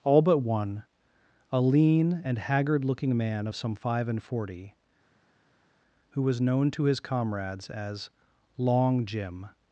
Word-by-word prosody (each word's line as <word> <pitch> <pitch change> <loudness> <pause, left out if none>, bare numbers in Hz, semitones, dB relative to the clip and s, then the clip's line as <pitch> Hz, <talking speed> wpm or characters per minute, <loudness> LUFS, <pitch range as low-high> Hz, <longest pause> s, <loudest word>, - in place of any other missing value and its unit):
All 140 +2 +7
but 175 -3 +5
one: 105 -4 -3 0.7
a 130 - +2
lean 160 +6 +4
and 125 -3 -2
haggard 140 +2 +1
looking 130 -1 0
man 110 -2 -2
of 110 - -6
some 115 -3 -4
five 120 +2 -2
and 115 -2 -3
forty, 100 -4 -8 1.3
who 135 - -3
was 130 -2 0
known 130 +3 +3
to 150 +1 -3
his 140 -3 +2
comrades 100 -6 -4
as 105 -1 -9 0.5
Long 125 0 +3
Jim. 100 -3 -8
125 Hz, 140 wpm, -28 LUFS, 105-140 Hz, 1.3 s, All